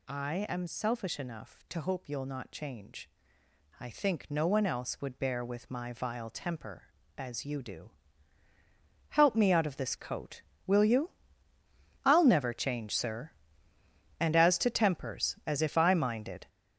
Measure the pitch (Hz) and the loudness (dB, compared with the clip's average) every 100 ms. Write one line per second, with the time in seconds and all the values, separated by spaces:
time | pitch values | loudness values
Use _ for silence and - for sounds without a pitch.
0 | - 143 143 170 208 180 175 - 214 240 | -10 -6 -4 -4 -2 -4 -6 -2 -2 -2
1 | 165 - 127 113 - - _ 170 147 185 | -4 -6 -6 -8 -12 -20 _ -6 -2 -4
2 | - 143 135 131 - - 147 120 95 - | -4 -6 -4 -6 -8 -8 -8 -8 -12 -16
3 | - _ _ _ _ _ _ - 123 - | -18 _ _ _ _ _ _ -14 -14 -2
4 | 196 175 - 147 165 214 196 123 123 - | -2 -2 -4 0 2 2 2 -2 -4 -6
5 | 139 127 131 123 120 120 - 127 120 120 | -6 -2 -2 -2 -4 -8 -8 -8 -6 -4
6 | 123 120 113 - 175 165 117 90 _ _ | -4 -4 -8 -6 -6 -6 -8 -12 _ _
7 | _ - 131 123 143 147 120 82 98 _ | _ -10 -8 -8 -6 -6 -6 -12 -14 _
8 | _ _ _ _ _ _ _ _ _ _ | _ _ _ _ _ _ _ _ _ _
9 | _ - 294 226 202 170 151 - 131 - | _ 4 4 6 4 4 2 -4 -6 -6
10 | - 110 - - _ _ - 202 214 247 | -6 -8 -8 -16 _ _ 2 4 6 4
11 | 330 _ _ _ _ _ _ _ _ _ | 0 _ _ _ _ _ _ _ _ _
12 | - 262 302 165 123 117 139 120 107 - | 4 8 8 6 2 -2 -4 -4 -4 -4
13 | 117 110 156 _ _ _ _ _ _ _ | -4 -6 -10 _ _ _ _ _ _ _
14 | _ _ 165 165 170 175 240 - 208 175 | _ _ 2 6 6 4 0 2 2 2
15 | 120 - - - - 143 151 - 170 180 | -6 -4 -6 -4 -4 -2 0 4 4 4
16 | 131 113 107 87 - _ _ | 2 -2 -8 -10 -12 _ _